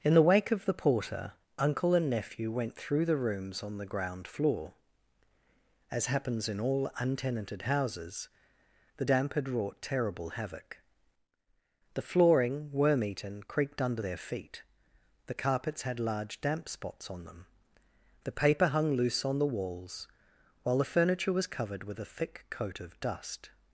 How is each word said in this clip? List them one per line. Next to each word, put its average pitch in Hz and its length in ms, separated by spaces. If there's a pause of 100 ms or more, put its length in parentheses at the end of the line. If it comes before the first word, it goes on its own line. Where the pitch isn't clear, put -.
In 156 120
the 165 80
wake 190 260
of 208 160
the 185 80
porter, 98 600 (240)
uncle 151 360
and 170 160
nephew 113 440
went 117 240
through 151 280
the 160 120
rooms 98 440
on 104 180
the 101 60
ground 92 440
floor. 117 460 (1160)
As 120 140
happens 123 420
in 101 140
all 135 280 (100)
untenanted 123 640
houses, 113 680 (680)
the 135 100
damp 131 300
had 135 160
wrought 110 320
terrible 95 500
havoc. - 500 (1120)
The 131 80
flooring, 147 720
worm 139 300
eaten, 101 420
creaked - 360
under 123 220
their 92 160
feet, - 480 (600)
the 123 80
carpets 139 480
had 123 180
large 107 400
damp 156 280
spots - 400
on 87 160
them, 85 220 (800)
the 131 80
paper 151 360
hung 151 280
loose 123 280
on 139 140
the 147 80
walls, 92 640 (560)
while 123 140
the 139 60
furniture 180 480
was 185 140
covered 101 380
with 101 160
a - 120
thick - 380
coat 101 300
of 87 180
dust. - 520 (220)